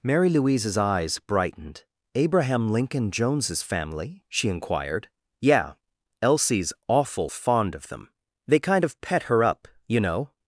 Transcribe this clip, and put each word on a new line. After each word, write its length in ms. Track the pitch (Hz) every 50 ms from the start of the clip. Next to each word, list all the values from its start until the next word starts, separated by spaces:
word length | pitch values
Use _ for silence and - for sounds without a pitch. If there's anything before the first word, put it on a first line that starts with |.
| -
Mary 260 | 123 139 170 185 185
Louise's 480 | 165 147 131 135 135 123 104 110 92
eyes 420 | 107 101 101 98 90 82 80 - -
brightened. 640 | _ - 104 95 92 85 - - 76 76 76 - _ _ _ _ _ _ _
"Abraham 540 | 127 151 165 175 180 143 127 131 117 113 107
Lincoln 420 | 107 117 131 131 - 135 113 101
Jones's 500 | - - 117 123 147 147 113 - 85 -
family?" 640 | - - 101 87 78 78 78 76 85 143 185 196 _
she 220 | _ - - - 107
inquired. 600 | 90 85 - - 87 73 69 71 78 107 - _ _ _ _ _ _ _
"Yeah. 340 | - 135 147 117 76 71 67 _ _ _ _ _ _ _ _ _
Elsie's 520 | - 123 151 147 - - 113 98 87 - - _ _
awful 420 | - 117 139 139 - - 107 82
fond 480 | 71 - - - 123 120 117 107 92 80
of 140 | 71 - -
them. 200 | - 107 95 _ _ _ _ _ _ _ _
They 120 | - 147 156
kind 260 | - 175 196 185 -
of 160 | 135 - _
pet 220 | - - 180 165
her 200 | - - 120 113
up, 240 | 113 110 - _ - - _ - _
you 120 | - 113 117
know." 320 | 101 90 82 101 143 - _ _ _